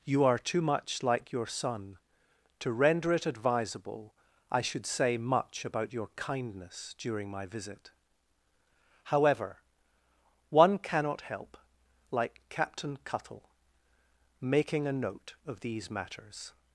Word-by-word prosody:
You 140 -1 +4
are 125 -3 +6
too 175 +8 +1
much 145 -4 0
like 120 -2 +1
your 120 -4 -2
son 100 -6 -5 0.6
to 125 - -2
render 160 +7 +5
it 170 0 +1
advisable 110 - -2 0.4
I - - +3
should - - -3
say 120 -2 +2
much 125 +2 -1
about 110 0 -4
your 110 -5 -5
kindness 115 -11 -7
during 105 -4 -4
my 100 0 -7
visit. 100 0 -11 1.1
However, 145 -4 +4 0.9
one 170 +6 +9
cannot 150 -4 -1
help - - -9 0.5
(like 65 - -2
Captain 140 -2 -3
Cuttle) - - -8 0.9
making 145 +3 +2
a 140 - 0
note 130 -2 -5
of - - -9
these 110 -3 -6
matters. 105 +1 -9
125 Hz, 120 wpm, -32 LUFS, 110-145 Hz, 1.1 s, one